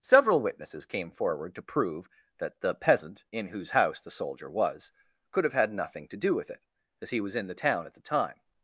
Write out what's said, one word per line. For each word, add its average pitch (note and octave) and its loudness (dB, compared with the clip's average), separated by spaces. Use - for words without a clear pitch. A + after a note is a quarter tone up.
Several A#3 8
witnesses D#2 -4
came F2 -6
forward E2+ -2
to G#2+ -10
prove, F#2 -4
that - -6
the F#2 0
peasant, G#2 2
in G#2+ -6
whose F#2+ -8
house A2 2
the - -16
soldier C#2 -8
was, D#2+ -2
could F#3 0
have C#3 0
had A2 2
nothing E2 -6
to - -10
do F3 0
with F#2 -4
it, - -12
as - -10
he A#2 0
was G2+ -4
in G#2 -4
the F2+ -8
town F#2+ 0
at - -18
the - -20
time. A#2+ -2